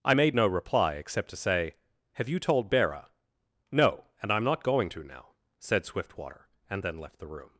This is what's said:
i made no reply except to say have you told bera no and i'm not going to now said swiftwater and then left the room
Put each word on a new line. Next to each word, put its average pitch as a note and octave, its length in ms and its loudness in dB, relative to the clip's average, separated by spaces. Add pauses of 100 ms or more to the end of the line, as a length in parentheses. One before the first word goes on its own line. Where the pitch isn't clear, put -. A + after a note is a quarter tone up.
i C3+ 120 4
made C#3 240 4
no A#2 100 6
reply F#2 480 2
except - 380 -6
to F#2 40 -14
say F2 380 0 (400)
have A#2+ 160 -6
you F3 80 -2
told B2+ 320 0
bera E2 380 0 (640)
no C3+ 320 2 (180)
and G#2 100 -4
i'm G#2+ 120 0
not D3 180 0
going B2+ 300 0
to E2 120 -12
now C2+ 260 -18 (300)
said - 280 0
swiftwater - 640 -10 (200)
and G2 140 -6
then E2+ 160 -6
left D#2 200 -14
the - 80 -14
room D2+ 340 -14